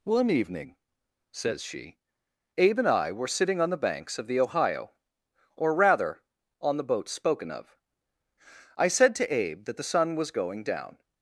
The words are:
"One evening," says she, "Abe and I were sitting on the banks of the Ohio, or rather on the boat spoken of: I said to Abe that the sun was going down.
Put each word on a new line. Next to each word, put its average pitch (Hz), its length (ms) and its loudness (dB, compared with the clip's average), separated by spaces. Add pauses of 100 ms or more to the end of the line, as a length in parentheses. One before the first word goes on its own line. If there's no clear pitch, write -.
"One 233 280 2
evening," 90 460 -2 (540)
says 90 300 -4
she, 71 380 -14 (580)
"Abe 208 220 4
and 240 80 0
I 87 240 2
were 110 160 -6
sitting 185 340 0
on 165 80 2
the 170 140 -4
banks 76 340 -4
of 117 80 -10
the 123 140 -2
Ohio, 117 540 0 (640)
or 160 200 0
rather 156 480 2 (360)
on 143 180 -2
the 135 120 -6
boat 113 180 0
spoken 135 440 -2
of: 58 260 -14 (1000)
I 170 100 4
said 247 280 6
to - 180 -2
Abe 98 320 -2
that 120 120 -8
the - 60 -12
sun 165 320 0
was 156 160 -4
going 101 320 -4
down. 78 400 -8 (200)